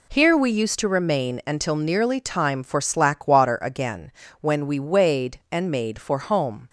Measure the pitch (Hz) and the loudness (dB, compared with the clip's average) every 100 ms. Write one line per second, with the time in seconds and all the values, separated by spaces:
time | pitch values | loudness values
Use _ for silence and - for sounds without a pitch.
0 | _ 269 320 320 262 214 220 - 208 190 | _ 2 4 4 2 0 -2 -2 0 0
1 | 170 143 127 123 - 147 165 151 156 185 | 2 0 -2 -4 -4 -4 -2 -2 -2 0
2 | 240 262 - 185 147 135 131 147 - 165 | 0 -2 -4 -2 -2 -2 -4 -4 -4 0
3 | 147 147 - 139 127 120 123 131 127 95 | 0 0 4 6 6 0 -4 -4 -6 -6
4 | 76 _ - _ 151 147 143 143 143 190 | -14 _ -20 _ -2 0 0 -4 0 2
5 | 175 139 127 - _ 170 185 135 113 107 | 4 2 -4 -8 _ -4 -2 -2 -4 -8
6 | - 135 - 208 139 107 120 | -4 -6 0 0 0 -6 -16